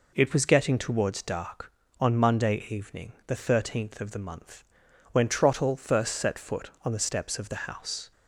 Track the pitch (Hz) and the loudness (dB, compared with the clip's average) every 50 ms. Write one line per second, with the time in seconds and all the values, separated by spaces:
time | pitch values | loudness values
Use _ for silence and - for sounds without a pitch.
0 | _ _ _ - 135 135 - 147 - - 147 139 - - 131 123 - - 120 113 | _ _ _ 0 0 2 2 0 4 6 4 4 6 2 0 0 0 -2 0 2
1 | 104 98 95 - - - 92 85 90 - - _ - - _ _ _ _ _ _ | 2 0 0 -4 -6 -6 -6 -4 -6 -8 -12 _ -18 -18 _ _ _ _ _ _
2 | 131 120 117 117 117 117 117 113 117 107 104 - - - 113 104 98 - - 92 | 2 2 4 6 6 6 6 4 2 2 2 0 -4 -8 -8 -8 -8 -10 -12 -14
3 | 85 - - _ _ - 131 - - - 123 113 - - - 120 110 104 - - | -14 -14 -16 _ _ -6 -6 -4 2 2 2 2 2 0 -4 -4 -6 -6 -8 -10
4 | 107 101 - 104 98 90 82 82 - - - - _ _ _ _ _ _ _ _ | -10 -8 -8 -8 -8 -8 -10 -12 -14 -20 -20 -20 _ _ _ _ _ _ _ _
5 | _ - - 127 120 113 - - - 139 131 - 143 131 135 - - - 135 110 | _ 0 2 2 2 2 2 4 4 4 4 4 -2 -2 -2 -4 0 0 2 2
6 | 110 - - - - 113 - - - - - - - - - _ - 127 113 107 | 2 -2 -4 -2 -2 -2 -2 -4 -8 -8 -8 -8 -8 -12 -20 _ -4 -4 -2 -2
7 | - - - 107 - - - - 104 - 107 - - - - - - - - - | -2 -2 -2 -4 -4 -4 -8 -8 -8 -8 -8 -8 -8 -10 -10 -10 -8 -8 -8 -8
8 | - - _ _ _ | -10 -14 _ _ _